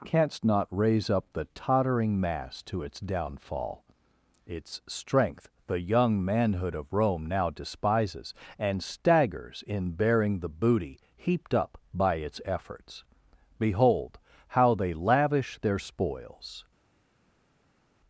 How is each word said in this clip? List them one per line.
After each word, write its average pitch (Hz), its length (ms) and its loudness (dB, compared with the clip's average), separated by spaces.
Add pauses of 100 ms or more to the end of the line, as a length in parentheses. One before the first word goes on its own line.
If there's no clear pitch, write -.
Canst 160 380 0
not 101 280 2
raise 107 400 2
up 95 220 2
the 78 200 -4
tottering 123 640 0
mass 78 440 -4
to 90 180 -6
its 73 180 -10
downfall 78 840 -6 (600)
Its - 420 -10
strength - 640 -2 (180)
the 110 120 -2
young 104 460 2
manhood 95 500 0
of 73 160 -8
Rome 95 360 0
now 90 220 0
despises, 104 840 -2 (240)
and 98 260 -2
staggers 104 840 0
In 95 240 -2
bearing 104 480 2
the 85 100 -6
booty 85 500 0 (160)
heaped - 380 -2
up 101 260 -2 (140)
by 90 220 2
its 76 300 -8
efforts: - 580 -8 (560)
behold 104 580 2 (320)
how 123 240 4
They 92 220 0
lavish 135 680 2
their 101 180 2
spoils! - 840 -8 (1400)